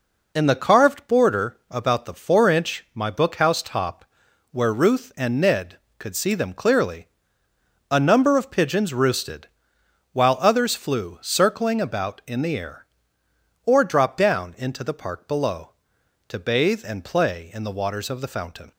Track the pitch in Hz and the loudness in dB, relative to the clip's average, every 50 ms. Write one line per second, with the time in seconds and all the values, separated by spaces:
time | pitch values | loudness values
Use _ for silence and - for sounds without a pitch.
0 | _ _ _ _ _ _ _ 156 156 143 127 - - - 196 240 277 285 277 - | _ _ _ _ _ _ _ 0 2 2 2 0 4 4 6 6 6 4 2 -2
1 | _ _ 233 247 247 202 - 101 98 120 - _ _ _ 123 123 110 131 120 117 | _ _ 2 4 4 4 2 0 -4 -4 -8 _ _ _ -10 -4 0 0 0 0
2 | - - 90 - - - 165 208 233 196 160 165 170 - - - - _ _ 113 | -4 -10 -18 -14 -2 2 4 4 4 4 2 2 0 -4 -10 -10 -14 _ _ -6
3 | 107 107 104 - 156 165 - - 160 160 165 - - - - 113 92 85 - _ | -6 -4 0 0 -2 -2 2 2 2 2 2 0 -6 -6 -4 -4 -4 -4 -8 _
4 | _ _ _ _ _ _ _ _ _ _ - 120 120 113 107 113 151 214 254 247 | _ _ _ _ _ _ _ _ _ _ -4 0 0 0 2 4 2 2 2 2
5 | - - _ - 131 120 120 131 175 196 147 98 90 87 - _ _ _ _ _ | -4 -12 _ -4 -4 -2 0 2 2 2 2 0 -4 -10 -18 _ _ _ _ _
6 | - 113 92 - - 190 214 180 120 92 92 - - 220 262 247 151 90 82 82 | -12 -10 -8 -4 -2 -2 -2 -2 -4 -6 -6 -2 0 2 2 2 0 -2 -6 -14
7 | - _ _ _ _ _ _ _ _ _ _ _ _ _ _ _ _ _ 139 139 | -18 _ _ _ _ _ _ _ _ _ _ _ _ _ _ _ _ _ 0 2
8 | 139 156 208 254 262 285 285 269 - - - - 165 139 - 202 214 175 135 120 | 4 4 4 4 4 4 2 2 -2 -2 -2 -2 -2 0 0 -2 -2 -2 0 0
9 | 131 131 123 - - - 80 76 - _ _ _ _ _ _ _ _ _ _ _ | 0 0 0 -2 -6 -8 -12 -14 -16 _ _ _ _ _ _ _ _ _ _ _
10 | _ _ _ 123 123 127 131 - 175 202 226 247 240 226 - - - - 139 117 | _ _ _ 2 2 2 2 4 2 2 2 2 -2 -2 -4 -6 -4 -4 -4 -4
11 | 95 87 87 - - - - - 180 208 208 - 226 226 226 226 196 120 113 104 | -4 -8 -12 -14 -10 -6 2 2 2 2 2 -2 -4 -2 -2 -2 -4 -4 -4 -4
12 | 95 101 - - _ - 120 120 147 170 156 101 85 73 - - _ _ _ _ | -4 -6 -8 -12 _ -8 -6 -4 -4 -4 -4 -6 -8 -10 -14 -18 _ _ _ _
13 | _ _ _ _ _ _ _ _ _ _ _ _ _ - 254 277 254 170 - 147 | _ _ _ _ _ _ _ _ _ _ _ _ _ 2 2 2 2 2 2 2
14 | 131 127 - - 190 208 160 98 90 90 85 - 127 131 135 - 127 - - - | 2 2 2 0 2 2 2 -2 -6 -10 -10 -8 -8 -8 -8 -6 -8 -8 -8 -8
15 | - 95 87 - _ - 147 147 143 113 90 82 76 _ _ _ _ _ _ _ | -8 -10 -10 -10 _ -6 -4 -2 -2 -2 -4 -6 -12 _ _ _ _ _ _ _
16 | _ _ _ _ _ _ - 104 90 120 117 123 147 190 226 208 - 104 107 98 | _ _ _ _ _ _ -12 -8 -4 -2 0 2 2 2 0 -2 -6 -10 -10 -10
17 | 87 - - 175 170 117 90 85 82 85 - 110 107 104 98 101 98 98 101 104 | -10 -4 0 0 0 0 -2 -8 -14 -14 -12 -10 -8 -8 -6 -4 -4 -4 -4 -6
18 | 98 - 131 123 135 - - 104 87 82 - - 80 71 _ | -8 -8 -8 -10 -10 -8 -8 -8 -8 -8 -12 -18 -20 -20 _